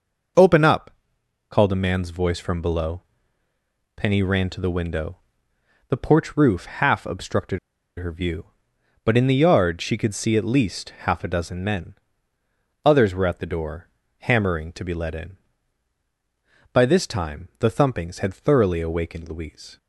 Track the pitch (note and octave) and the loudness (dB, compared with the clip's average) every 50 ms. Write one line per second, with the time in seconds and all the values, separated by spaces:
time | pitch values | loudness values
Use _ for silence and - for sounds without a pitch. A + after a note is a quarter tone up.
0 | _ _ _ _ _ _ _ E3+ F#3 F#3 - D3+ D#3 D#3 A2+ - _ - _ _ | _ _ _ _ _ _ _ 6 6 8 6 6 6 4 2 0 _ -18 _ _
1 | _ _ _ _ _ _ _ _ _ _ - - G#2 F#2 F#2+ F#2+ F#2+ F#2 F#2 F#2 | _ _ _ _ _ _ _ _ _ _ 2 2 4 4 2 0 0 0 0 0
2 | F#2 F2 E2 F2+ F2+ F2 E2+ - - - F2+ F2 E2 E2+ E2 D#2+ D#2+ D#2+ E2+ F2 | -2 -6 -4 -2 0 0 0 -2 -4 -4 -4 -2 -2 -2 -2 -2 -2 -4 -6 -8
3 | _ _ _ _ _ _ _ _ _ _ _ _ _ _ _ _ _ _ _ - | _ _ _ _ _ _ _ _ _ _ _ _ _ _ _ _ _ _ _ -6
4 | - G#2+ G2+ G2+ G2 F#2 G2 F#2+ F#2+ F2+ - - F2+ F#2 F2 F2+ F2 E2+ D#2+ D#2+ | -2 0 0 0 0 0 0 0 -2 -4 -4 -4 -4 -4 -4 -4 -6 -4 -6 -6
5 | D#2 F2 F#2 _ _ _ _ _ _ _ _ _ _ _ _ _ _ _ C#3 - | -6 -8 -12 _ _ _ _ _ _ _ _ _ _ _ _ _ _ _ -6 -6
6 | - - D3+ D#3+ - - - D3+ D3+ B2+ F#2 E2+ - - - - C#3+ C#3 A#2 - | 2 2 2 2 2 -2 0 2 2 2 2 0 -6 -14 -6 -2 0 0 0 -2
7 | - - G2 F#2+ - - - G#2 - - G2 F2+ _ _ _ _ _ _ _ F2+ | -2 -10 -10 -10 -10 -6 -6 -6 -4 -4 -8 -8 _ _ _ _ _ _ _ -10
8 | F2 F2 D#2+ E2 F#2 F2 E2 E2 - _ _ _ _ _ _ _ _ _ _ _ | -10 -8 -6 -6 -6 -6 -6 -8 -12 _ _ _ _ _ _ _ _ _ _ _
9 | _ A#2 A2+ A#2+ B2+ C3+ C3 C3 D3+ F3 E3+ A2+ F#2 E2+ E2+ - - - A#2+ G#2+ | _ 2 2 2 2 2 2 4 4 4 4 4 4 0 -2 -4 -4 -6 -4 -2
10 | - A2 G2+ - - A2+ A2 A2 F#2 G#2 B2 C#3+ A#2 E2+ - - - - - - | -2 -4 -4 -2 -2 0 0 0 0 2 0 0 0 0 -4 -10 -16 -16 -18 -6
11 | - - F2+ - - F2 F2+ F2 E2 - F2+ F2+ F#2 G#2 G#2 F#2 E2 - - _ | -2 -2 -2 -2 -4 -4 -4 -4 -4 -4 -8 -6 -4 -4 -4 -4 -6 -12 -20 _
12 | _ _ _ _ _ _ _ _ _ _ _ _ _ _ _ _ _ D3 D3+ C#3 | _ _ _ _ _ _ _ _ _ _ _ _ _ _ _ _ _ 4 6 6
13 | A2+ G2 F2+ F#2 F#2+ F2 E2+ _ F#2+ E2+ F2 E2 D#2+ D2+ D#2 F2 - _ _ _ | 4 4 2 0 -2 -2 -2 _ -8 -6 -6 -6 -6 -6 -10 -12 -16 _ _ _
14 | _ _ _ _ - - B2 A2+ G2+ F#2 F2 D#2 D#2 E2 - - F2+ F2 F2 E2 | _ _ _ _ 0 2 2 2 2 0 -2 -2 -6 -10 -12 -10 -8 -6 -6 -6
15 | E2 D#2+ D#2 D#2+ E2 E2+ F#2+ _ _ _ _ _ _ _ _ _ _ _ _ _ | -6 -6 -8 -10 -12 -14 -18 _ _ _ _ _ _ _ _ _ _ _ _ _
16 | _ _ _ _ _ _ _ _ _ _ _ _ _ _ _ B2+ B2 B2 E3 F#3+ | _ _ _ _ _ _ _ _ _ _ _ _ _ _ _ 2 4 4 4 0
17 | - - - G2 E2 D2+ D2+ D#2 F2 - _ _ - A2+ - - D3 C3+ A#2+ F2+ | 0 -2 -6 -6 -6 -6 -8 -12 -16 -20 _ _ -2 -2 2 2 0 2 2 -4
18 | E2+ E2+ F2 - - F#2+ - _ _ - D3 C3 G#2+ F#2 F2 E2 E2 E2 E2 E2+ | -8 -8 -8 -6 -6 -6 -6 _ _ 2 2 4 2 2 0 -2 -4 -2 -2 -4
19 | E2+ - - F2 E2 - - E2 D#2+ D2+ _ - - - - _ _ | -4 -4 -8 -14 -12 -10 -10 -10 -10 -12 _ -20 -20 -20 -20 _ _